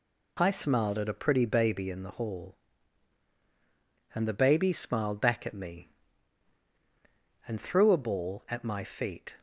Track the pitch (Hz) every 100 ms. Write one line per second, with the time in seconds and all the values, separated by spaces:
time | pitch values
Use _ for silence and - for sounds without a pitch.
0 | _ _ _ - 180 196 151 123 107 104
1 | 107 - - 135 117 117 113 98 95 92
2 | 95 - 113 92 87 - _ _ _ _
3 | _ _ _ _ _ _ _ _ _ _
4 | _ 113 110 101 135 160 185 - - 113
5 | 107 104 123 117 - 101 90 85 - _
6 | _ _ _ _ _ _ _ _ _ _
7 | _ _ _ _ - 110 - 180 214 170
8 | 117 95 87 101 - 120 117 101 101 -
9 | 113 87 - -